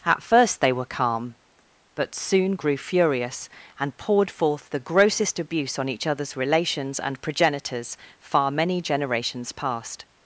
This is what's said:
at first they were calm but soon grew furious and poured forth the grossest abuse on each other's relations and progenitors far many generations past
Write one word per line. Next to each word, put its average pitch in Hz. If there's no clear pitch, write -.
at -
first 233
they 131
were 127
calm 120
but -
soon 190
grew 147
furious 139
and 139
poured 202
forth 147
the 143
grossest 196
abuse 156
on 135
each 123
other's 147
relations 139
and 135
progenitors 143
far 143
many 170
generations 127
past -